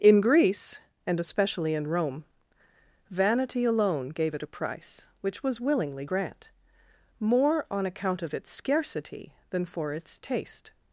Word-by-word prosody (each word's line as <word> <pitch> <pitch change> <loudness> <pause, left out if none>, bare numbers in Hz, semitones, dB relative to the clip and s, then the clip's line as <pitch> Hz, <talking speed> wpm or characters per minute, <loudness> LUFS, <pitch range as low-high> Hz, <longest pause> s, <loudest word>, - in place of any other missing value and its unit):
In 210 0 +11
Greece, 215 - +5 0.3
and 175 -1 0
especially 170 -2 0
in 150 -1 -2
Rome, 155 -2 -1 0.9
vanity 235 +7 +2
alone 200 - +2
gave 160 0 -1
it 150 - -5
a - - -6
price - - -7
which 195 +4 -4
was 260 -4 0
willingly 165 - 0
grant, 195 - -4 0.7
more 265 +8 +4
on 200 -1 0
account 185 0 -2
of 165 -3 -5
its - - -6
scarcity 295 +3 -3 0.2
than 180 -1 -1
for 155 -4 -4
its 160 0 -7
taste. - - -6
190 Hz, 145 wpm, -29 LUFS, 160-235 Hz, 0.9 s, In